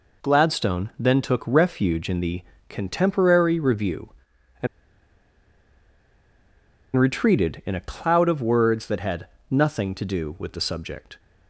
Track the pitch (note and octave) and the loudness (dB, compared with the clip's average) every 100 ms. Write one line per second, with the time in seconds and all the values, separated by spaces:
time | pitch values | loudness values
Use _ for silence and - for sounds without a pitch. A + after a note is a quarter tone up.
0 | _ _ C3+ C#3+ D#3+ - G#2 F2+ G2+ - | _ _ 2 4 4 0 -2 -2 -4 -2
1 | A#2+ C3+ - B2+ - C#3 F3 - F#2+ E2 | 2 2 2 -4 2 2 2 0 0 0
2 | F2 F2+ F2 F2 - _ _ - F#2+ - | -2 -2 -2 -6 -10 _ _ -8 -8 -2
3 | F#3+ F#3+ F3+ F3 E3+ E3 C#3 G#2+ G2+ D#2+ | 0 2 4 4 4 2 0 0 -2 -4
4 | - - _ _ _ _ B2 _ _ _ | -10 -20 _ _ _ _ -8 _ _ _
5 | _ _ _ _ _ _ _ _ _ _ | _ _ _ _ _ _ _ _ _ _
6 | _ _ _ _ _ _ _ _ _ B2+ | _ _ _ _ _ _ _ _ _ 2
7 | C3 - A#3 D#3+ E2 - - F#2+ - - | 2 2 2 4 2 -2 -8 -8 -8 -6
8 | E3 E3+ E3+ D#3 A2+ A#2+ A2+ A2+ - G#2+ | 0 2 2 0 0 2 2 0 -4 -4
9 | G#2 E2+ - _ _ C3 D3+ - G2 F#2+ | -4 -6 -10 _ _ 0 0 0 -4 -4
10 | F#2+ F#2 D#2 D2+ F2 E2+ - E2 D#2+ D2 | -4 -4 -6 -8 -10 -8 -8 -8 -10 -14
11 | _ - _ _ | _ -20 _ _